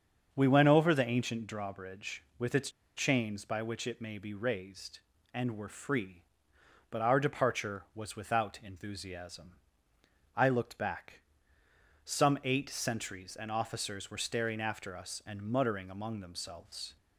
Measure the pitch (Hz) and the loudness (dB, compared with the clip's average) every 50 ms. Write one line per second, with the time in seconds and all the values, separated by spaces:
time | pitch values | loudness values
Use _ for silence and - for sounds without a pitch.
0 | _ _ _ _ _ _ _ 135 135 131 135 143 147 147 147 160 156 175 160 135 | _ _ _ _ _ _ _ 4 6 8 10 10 10 12 10 10 8 6 4 4
1 | 123 117 120 123 117 - 120 117 113 101 110 107 101 98 95 - 92 92 98 101 | 4 4 2 0 0 0 -4 -6 -6 -6 -6 -6 -6 -6 -8 -10 -12 -12 -12 -12
2 | 104 - - - _ _ _ - 120 120 - 139 - - - _ _ _ _ - | -10 -12 -12 -12 _ _ _ -4 -4 0 0 0 0 -2 -12 _ _ _ _ -2
3 | - - 139 123 113 107 104 101 - - 110 110 113 113 117 110 - 123 117 - | 2 2 4 2 2 0 -6 -8 -6 -4 -4 -4 -2 -4 -6 -4 -4 -6 -6 -6
4 | 113 107 107 101 98 104 104 98 107 127 110 95 92 98 95 - - - - - | -8 -10 -10 -8 -8 -8 -8 -2 0 0 0 -2 -6 -12 -16 -16 -16 -16 -16 -18
5 | _ _ _ _ _ _ - 120 127 123 110 104 104 98 - - - - 147 123 | _ _ _ _ _ _ -6 -2 -2 -2 -2 -4 -10 -10 -12 -12 -4 0 0 0
6 | 98 95 90 87 _ _ _ _ _ _ _ _ _ - - _ _ _ - 113 | 0 -4 -12 -20 _ _ _ _ _ _ _ _ _ -20 -20 _ _ _ -4 0
7 | 110 117 131 143 139 147 - - 135 120 113 - - 107 101 98 - _ _ 110 | 4 4 6 6 4 0 2 4 2 2 2 0 -6 -6 -8 -10 -12 _ _ -10
8 | 107 - - 110 101 - 113 113 110 98 - - - 104 95 - - 104 101 90 | -10 -10 -10 -12 -2 2 2 2 2 0 -6 -14 -14 -16 -14 -12 -10 -10 -10 -8
9 | - 95 90 87 90 87 - - 82 90 90 _ _ _ _ _ _ _ _ _ | -10 -10 -10 -10 -12 -12 -14 -16 -16 -20 -20 _ _ _ _ _ _ _ _ _
10 | _ _ _ _ _ _ _ 117 127 135 127 120 113 - - - 107 98 87 - | _ _ _ _ _ _ _ 4 4 6 6 2 0 -2 -6 -4 -4 -4 -4 -6
11 | - - - - _ _ _ _ _ _ _ _ _ _ _ _ _ _ _ _ | -12 -18 -20 -20 _ _ _ _ _ _ _ _ _ _ _ _ _ _ _ _
12 | _ - - - 147 143 143 131 - 131 131 139 139 - - - - 131 117 110 | _ -8 2 4 4 4 4 2 0 0 0 0 -2 -6 -8 -4 -4 -2 -2 -4
13 | - - 98 92 95 95 - - 110 107 110 113 110 - - 110 - - 104 98 | -6 -8 -10 -12 -14 -14 -12 -10 -8 -4 -2 -2 -2 -2 -4 -6 -6 -6 -6 -10
14 | - - 107 107 - - - 117 117 113 110 110 110 110 104 - - 98 90 87 | -10 -10 -6 -6 -6 -2 -2 -2 -2 -2 -2 -2 -4 -4 -4 -6 -10 -12 -12 -12
15 | 92 - - - _ 107 107 101 101 107 120 131 135 117 104 95 92 95 95 98 | -12 -12 -12 -12 _ -12 -12 -8 -6 -2 0 2 2 2 0 -2 -8 -10 -10 -8
16 | 107 113 113 104 92 87 92 - - 95 87 85 - - - - - - - _ | -8 -8 -8 -8 -10 -10 -10 -10 -10 -10 -12 -16 -16 -16 -14 -14 -14 -14 -14 _
17 | _ _ _ | _ _ _